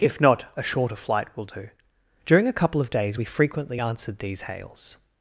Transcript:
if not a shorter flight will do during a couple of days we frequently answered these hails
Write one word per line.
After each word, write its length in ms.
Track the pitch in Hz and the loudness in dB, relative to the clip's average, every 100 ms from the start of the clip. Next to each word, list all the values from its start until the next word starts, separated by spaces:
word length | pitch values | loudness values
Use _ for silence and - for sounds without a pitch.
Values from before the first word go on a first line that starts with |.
if 180 | 214 - | 0 6
not 260 | 143 120 - - | 6 6 0 -8
a 60 | |
shorter 320 | - 139 123 | -4 -2 -2
flight 320 | 110 - 107 - - | -4 -2 -2 -2 -10
will 80 | |
do 240 | 101 101 101 _ _ _ _ _ | -12 -12 -16 _ _ _ _ _
during 220 | - 170 240 | 4 6 6
a 60 | |
couple 280 | - 170 151 | 0 0 0
of 80 | 131 | -2
days 300 | 120 101 110 | -2 -2 -4
we 80 | |
frequently 560 | 110 - 147 151 139 123 | -6 0 0 0 -6 -4
answered 400 | 117 110 - 101 | -4 -4 -8 -8
these 240 | 98 95 | -8 -8
hails 540 | - 95 95 - - - _ _ | -10 -12 -14 -16 -16 -18 _ _